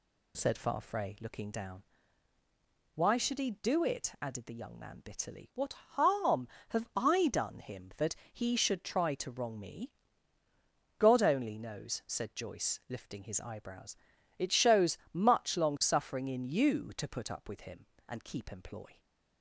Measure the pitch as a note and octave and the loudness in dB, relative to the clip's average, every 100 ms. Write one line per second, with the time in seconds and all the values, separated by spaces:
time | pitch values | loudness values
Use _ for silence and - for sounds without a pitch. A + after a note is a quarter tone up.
0 | _ _ _ - A#2+ A2 A#2 A#2 - A2+ | _ _ _ -2 -2 0 -4 -4 -6 -6
1 | G2 G2 A2 - G#2 G#2+ F#2+ F#2 _ _ | -6 -8 -10 -8 -8 -8 -10 -12 _ _
2 | _ _ _ _ _ _ _ _ _ - | _ _ _ _ _ _ _ _ _ 0
3 | F3+ A#3+ - C#4 C4 G3+ A3 D#4 D#4+ - | 2 4 0 -2 -4 -2 0 2 2 -2
4 | - - C#3+ C3+ A#2 A#2 A2+ A#2 A2 A2+ | -6 -6 -6 -6 -10 -10 -10 -12 -14 -14
5 | G#2+ F#2+ - G2 G2 - C#4 - - - | -12 -8 -8 -10 -14 -8 -8 -8 -10 2
6 | D#4+ G4+ F4+ C#3+ B2 - - A#3 A#3 - | 4 4 2 2 -2 -16 -4 -4 -2 0
7 | B3+ F#4 E4 F3 G#2 - - G2 F#2 - | 2 4 2 2 -2 -8 -12 -12 -12 -2
8 | D#3+ - - - A#3+ A#3+ - F#3+ - G3 | -2 -2 -14 -4 0 2 2 0 -2 0
9 | E3 C#3 C#3 B2 A#2+ A2 G2 G2 B3 _ | 0 -2 -6 -6 -6 -6 -10 -10 -12 _
10 | _ _ _ _ _ _ _ _ _ _ | _ _ _ _ _ _ _ _ _ _
11 | G#3+ A#3+ G3 C3+ A2+ G#2+ A2+ G#2 G#2+ - | 6 8 6 4 0 -6 -8 -10 -8 -10
12 | - - A2+ - A2+ F#2 - - _ B2 | -8 -6 -6 -6 -10 -6 -6 -6 _ -10
13 | - G2+ G2+ G2+ A#2 G#2+ - F#2 - - | -8 -12 -6 -6 -6 -10 -10 -12 -14 -18
14 | _ _ _ - F#3 - A#3+ G#3+ E3+ - | _ _ _ -6 0 6 8 8 8 2
15 | - E3 A3+ A#3+ - F3+ D#3 C#3+ - D3+ | -8 4 6 6 2 0 0 2 2 2
16 | - C3 C3+ B2+ B2+ E3+ C#4+ D3+ A2 - | 0 -6 -4 -4 -2 2 4 2 -4 -8
17 | C#3 - A2 - - G2+ - F2 - _ | -6 -6 -6 -8 -8 -12 -12 -16 -20 _
18 | - A#2 - - - F#2 - G2+ G2 - | -12 -12 -8 -8 -8 -12 -12 -14 -14 -20
19 | _ _ _ _ | _ _ _ _